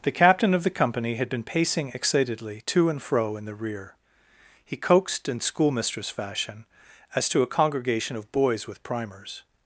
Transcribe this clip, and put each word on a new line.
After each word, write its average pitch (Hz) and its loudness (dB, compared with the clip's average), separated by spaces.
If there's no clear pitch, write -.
The 139 0
captain 185 6
of 175 -2
the 175 0
company 117 0
had 117 -2
been 120 -4
pacing 165 -2
excitedly 113 -2
to 170 4
and 147 -4
fro 110 0
in 107 -10
the 107 -8
rear. 104 -8
He - -8
coaxed - 2
in 120 -4
schoolmistress 123 0
fashion, 107 -8
as 123 0
to 135 2
a 123 2
congregation 127 0
of 107 -10
boys 127 0
with 101 -14
primers. 104 -8